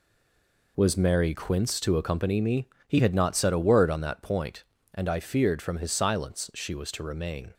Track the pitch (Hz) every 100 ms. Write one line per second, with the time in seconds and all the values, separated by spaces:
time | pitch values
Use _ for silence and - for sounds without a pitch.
0 | _ _ _ _ _ _ _ - 98 95
1 | 90 87 82 76 - 92 120 - - 82
2 | - 87 95 104 110 127 127 _ _ 143
3 | 113 92 90 - 98 87 87 117 85 80
4 | 76 - - 98 69 - _ _ _ -
5 | 92 85 - 135 117 80 - 85 82 -
6 | 98 95 67 - - - - 76 71 -
7 | 78 78 85 73 69